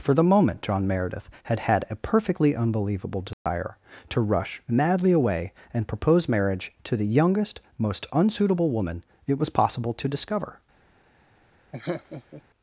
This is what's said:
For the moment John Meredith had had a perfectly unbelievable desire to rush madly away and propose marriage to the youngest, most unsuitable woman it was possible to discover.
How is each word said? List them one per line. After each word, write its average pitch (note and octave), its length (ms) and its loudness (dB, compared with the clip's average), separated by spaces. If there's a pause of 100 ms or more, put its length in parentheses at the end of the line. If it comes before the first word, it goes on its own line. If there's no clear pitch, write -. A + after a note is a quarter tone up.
For C#3+ 140 2
the D#3+ 80 4
moment F#3 400 2
John G2 240 -2
Meredith F#2+ 420 -4 (140)
had A#2 180 -2
had G2+ 300 2
a A2 40 -6
perfectly F3 600 0
unbelievable G2+ 680 -2
desire F2 560 -6 (320)
to - 100 0
rush G#2 480 0
madly F3 440 2
away G2+ 420 2 (220)
and A2+ 120 0
propose E3 400 2
marriage G2 460 0 (120)
to B2 120 -2
the G#2+ 80 0
youngest, E3+ 560 0 (160)
most G#2+ 340 -2
unsuitable F3+ 600 2
woman F2 320 -4 (240)
it C#3 100 0
was D#3 120 -2
possible A#2 440 0
to - 160 -6
discover. E3+ 520 -6 (2000)